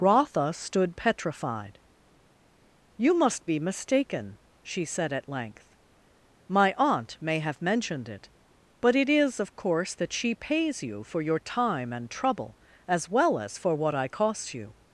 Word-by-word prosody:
Rotha 195 - +5
stood 180 +1 -1
petrified. 115 - -2 1.2
"You 280 +10 +5
must 310 -9 +3
be 160 -3 0
mistaken," 180 - -1 0.2
she 180 - -4
said 160 -1 -2
at 135 +1 -5
length. 125 -6 -9 0.7
"My 195 0 +5
aunt 265 - +1
may 160 0 0
have 155 -1 -4
mentioned 175 - -1
it, 100 -3 -14 0.5
but 245 +1 +6
it 275 +1 +4
is 290 -5 +4
of 205 -3 -4
course 175 -1 -1
that 175 - -4
she 235 -1 0
pays 300 +3 -1
you 105 -7 -8
for 165 +8 -4
your 160 +1 +1
time 155 - -1
and 120 -1 -8
trouble, 250 - -2 0.3
as 175 -4 0
well 275 - +4
as - - -8
for 180 -4 +1
what 155 -1 0
I 130 -1 -1
cost 215 -1 -1
you." 110 -3 -12
175 Hz, 155 wpm, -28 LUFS, -, 1.2 s, but